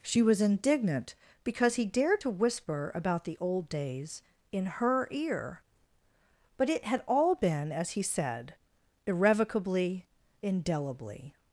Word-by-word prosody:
She 235 - +3
was 220 -2 +5
indignant 205 - +2 0.3
because 240 0 +2
he 240 -1 +1
dared 280 - +2
to 265 - -2
whisper 195 -10 -1
about 170 0 -1
the 165 -2 -7
old 180 -2 -2
days, 140 0 -6 0.3
in 195 -2 -2
her 245 +7 +1
ear; 310 +3 -4 1.0
but 265 +2 +2
it 320 - 0
had 255 -1 -1
all 300 +10 +5
been 155 - 0
as 165 +1 -3
he 200 - -2
said, 120 -11 -3 0.5
irrevocably, 190 -2 +2 0.3
indelibly. 145 - -4
190 Hz, 130 wpm, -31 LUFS, 160-235 Hz, 1.0 s, was